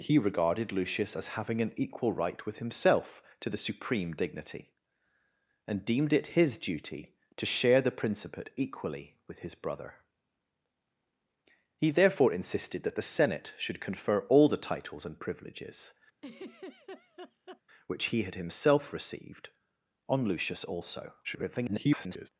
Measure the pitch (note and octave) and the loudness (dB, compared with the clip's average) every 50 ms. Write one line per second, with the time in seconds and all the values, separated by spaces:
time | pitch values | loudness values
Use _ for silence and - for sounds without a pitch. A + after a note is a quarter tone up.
0 | - - D3+ C#3 G2+ G2+ F#2+ F2+ E2+ E2 E2+ G2 A2+ G2+ G2 F#2+ F2+ - - - | 2 6 4 6 6 4 2 4 4 4 2 0 -2 -2 -2 -2 -2 0 0 -2
1 | G#2 - - - - - - A2 G#2+ - A#2 A2+ A#2 G#2 - - C3+ - - - | 0 0 0 -4 -4 -4 -4 -4 -4 -2 0 0 0 -2 0 -4 -4 -4 -2 0
2 | C3 A#2 F2+ D#2 E2+ F2+ - - - G#2+ G#2 - A#2 A#2 - - - F#3 C#3+ F2+ | 0 0 2 2 0 -2 -2 -4 -8 -8 -8 -6 -6 -2 -2 4 6 6 6 4
3 | - - - - _ - - _ - A#2 G2+ - - - G#2+ - - - C3 G#2 | 2 -4 -18 -20 _ -20 -18 _ -6 -4 -4 -2 -4 -4 -6 -6 -4 -2 -2 -2
4 | F2+ E2+ D#2+ - F#2+ D#2+ D#2+ D#2 D#2 - - - - _ _ _ _ _ _ _ | -2 -4 -2 -4 -4 -4 -4 -10 -10 -10 -12 -12 -14 _ _ _ _ _ _ _
5 | _ _ _ _ _ _ _ _ _ _ _ _ _ - G#2+ F#2+ G2 - A#2 B2+ | _ _ _ _ _ _ _ _ _ _ _ _ _ -4 -4 -4 0 0 2 2
6 | D3+ D3 D3+ C#3 - - - E3+ E3+ D3 A2 - - G#2 E2+ D2 - - - C#2 | 4 4 4 2 2 2 4 4 4 4 2 -4 -4 -4 -4 -4 -6 -8 -10 -10
7 | - _ _ _ _ _ _ - - - - - - B2 B2 C3+ C3 B2+ - - | -12 _ _ _ _ _ _ -2 0 2 2 4 6 6 6 6 6 2 0 0
8 | - A2+ G2+ - - - - - - - _ - C3+ C3+ - - - F2 D2 C#2+ | -2 -2 -2 -2 -4 -8 -8 -12 -12 -10 _ -4 -4 -4 -4 -8 -6 -6 -6 -8
9 | D2+ - _ _ _ - - - - E2+ - _ - D#2+ D2 C#2+ C#2 - - _ | -10 -16 _ _ _ -18 -14 -12 -10 -12 -12 _ -6 -8 -6 -6 -10 -14 -14 _
10 | _ _ _ _ _ _ _ _ _ _ _ _ _ _ _ _ _ _ _ _ | _ _ _ _ _ _ _ _ _ _ _ _ _ _ _ _ _ _ _ _
11 | _ _ _ _ _ _ _ _ _ _ _ _ _ _ _ _ D3+ D#3+ C#3+ F3 | _ _ _ _ _ _ _ _ _ _ _ _ _ _ _ _ 0 2 6 6
12 | F#3+ F#3+ F#3+ - C3+ A2+ D#2+ F#2 F2+ - - G2 - - - F2 E2+ E2 - G#2+ | 6 6 6 6 4 4 4 2 -2 0 0 0 -2 -2 -4 -4 -4 -4 -2 0
13 | G#2 - - - D#3 B2 E2 C#2+ - - - - - - F#2 - - - F#2+ - | 2 2 4 4 4 2 2 -4 -8 -14 -10 -8 -6 -6 -6 -8 -6 -8 -8 -4
14 | - - G#2 G2+ - - B2+ D3 D3+ C#3 G#2+ F2 - - E2 C#2+ - - - D2+ | 0 0 0 0 2 6 8 8 8 8 4 0 -2 -6 -6 -6 -6 -12 -12 -10
15 | - D#2+ D2+ - - - F2 - - - - - - - - - - - - _ | -10 -10 -10 -8 -8 -8 -8 -8 -12 -16 -14 -14 -12 -10 -8 -8 -8 -8 -12 _
16 | _ _ _ _ - C4+ - - G4 A#3 - - F#4+ D#4 F#4+ _ D5 G4 F4+ - | _ _ _ _ -16 -16 -14 -14 -16 -16 -16 -16 -16 -18 -18 _ -18 -18 -18 -18
17 | _ _ _ - F4+ - _ _ _ - E4+ _ _ _ - _ _ - F#2 - | _ _ _ -20 -20 -20 _ _ _ -20 -20 _ _ _ -20 _ _ -10 -6 -4
18 | - - - A2+ G2 F#2+ F2+ F#2 F2 E2+ - - - D3+ C#3+ D3 D3 - - D#2 | -4 -2 0 -2 -2 -2 -6 -8 -6 -4 -2 2 4 4 4 4 2 -4 -8 -6
19 | - - - - - - - - - - _ _ _ _ _ _ _ _ _ _ | -4 -4 -6 -8 -12 -16 -18 -18 -18 -20 _ _ _ _ _ _ _ _ _ _
20 | _ - C3+ C3+ B2 G#2 F2 D#2 - - F2+ - - - F#2 F2 - - - - | _ -2 0 0 2 0 0 0 -2 -4 -4 -6 -6 -6 -8 -6 -6 -6 -8 -8
21 | - - - _ _ - - - A#2 F2+ - B2+ B2 A#2 G2+ G#2+ - D3 D3 - | -10 -14 -20 _ _ -12 -8 -6 -6 -6 -4 -4 -4 -2 -4 0 2 2 2 2
22 | - F#2 F2+ - D#2+ - _ | 0 -8 -8 -8 -10 -14 _